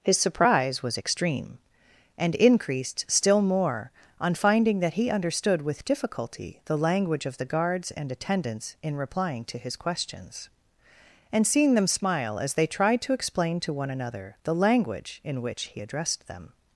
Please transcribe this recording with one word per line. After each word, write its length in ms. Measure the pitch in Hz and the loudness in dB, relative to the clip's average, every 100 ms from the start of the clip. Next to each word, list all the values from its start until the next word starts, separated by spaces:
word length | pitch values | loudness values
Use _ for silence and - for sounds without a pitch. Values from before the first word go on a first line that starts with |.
His 140 | - 190 | 2 2
surprise 640 | 190 - 226 180 131 127 | 0 4 4 4 2 -4
was 160 | 123 104 | -4 -4
extreme, 640 | - - 175 127 - - _ _ _ _ _ - | -4 -2 -2 -2 -6 -16 _ _ _ _ _ -4
and 160 | 170 | -2
increased 680 | 165 240 240 - 131 127 - - | 6 8 6 2 -4 -4 -8 -2
still 340 | - 196 208 | 2 4 4
more 500 | 196 190 175 113 120 _ - _ | 4 2 0 -2 -8 _ -20 _
on 160 | 175 | -2
finding 460 | 165 208 220 226 196 | 2 4 6 4 2
that 140 | 175 | 0
he 160 | 190 240 | 0 0
understood 520 | 208 175 - 208 175 | 0 -2 -2 0 0
with 220 | 147 143 | 0 -6
difficulty 800 | - 285 - - 117 - 92 - - | -2 -2 -2 -6 -8 -8 -12 -12 -4
the 120 | 156 | 0
language 480 | 160 190 185 156 139 | 2 2 0 -2 -4
of 120 | - | -6
the 80 | 131 | -4
guards 440 | 160 170 180 175 | -2 0 -2 -6
and 180 | - 143 | -8 -8
attendants 680 | 127 - 196 123 110 - - | -6 -2 -2 -2 -6 -10 -8
in 140 | 151 143 | -6 -4
replying 480 | 139 190 185 123 117 | -4 -4 -4 -4 -8
to 120 | 120 | -10
his 180 | 131 - | -8 -4
questions; 760 | 170 175 - - 92 - - _ _ _ _ _ - _ _ | -4 -4 -8 -10 -16 -16 -18 _ _ _ _ _ -20 _ _
and 160 | 214 214 | 0 4
seeing 260 | 294 294 | 4 6
them 140 | 233 190 | 4 2
smile 500 | - 190 165 113 107 | 0 -2 -2 -2 -4
as 160 | 135 | -2
they 140 | - 160 | 0 0
tried 340 | - 202 240 | 2 2 2
to 100 | - | 0
explain 460 | 262 - - 165 170 | -2 -2 -2 -2 -2
to 160 | - | -4
one 160 | 143 139 | -4 -4
another 460 | 131 120 117 95 - | -4 -6 -8 -12 -8
the 100 | - | -4
language 640 | 165 202 247 147 98 - - | 2 4 4 0 -6 -10 -12
in 180 | - 135 | -8 -6
which 220 | 120 - - | -6 -8 -10
he 80 | - | -12
addressed 460 | 104 143 160 - - | -10 -6 -4 -6 -8
them. 260 | 90 85 _ _ | -14 -16 _ _